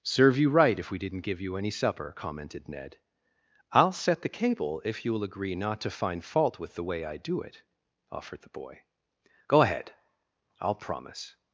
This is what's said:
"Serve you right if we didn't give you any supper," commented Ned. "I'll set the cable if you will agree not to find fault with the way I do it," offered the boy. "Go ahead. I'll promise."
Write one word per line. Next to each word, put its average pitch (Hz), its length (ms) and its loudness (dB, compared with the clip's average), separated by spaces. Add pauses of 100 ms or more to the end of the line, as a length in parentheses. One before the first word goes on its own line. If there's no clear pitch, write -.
"Serve 131 340 6
you 143 120 4
right 139 300 6
if 87 100 -8
we 98 80 -4
didn't 92 240 -4
give 90 180 -4
you 92 160 -4
any 98 140 -2
supper," 104 460 -2
commented 73 520 -8
Ned. 69 300 -12 (720)
"I'll 160 200 6
set 180 300 -2
the - 80 -4
cable 80 540 -2
if 110 220 -4
you 117 80 0
will 107 100 0
agree 98 320 -4
not 104 260 -2
to 107 80 -2
find 90 340 -2
fault - 360 0
with 82 160 -10
the 90 80 -4
way 85 220 -4
I 76 120 -8
do 165 240 -4
it," - 220 -16 (480)
offered - 300 -12
the - 80 -20
boy. 65 320 -14 (680)
"Go 151 140 6
ahead. 87 320 0 (680)
I'll 98 160 0
promise." - 600 -10 (180)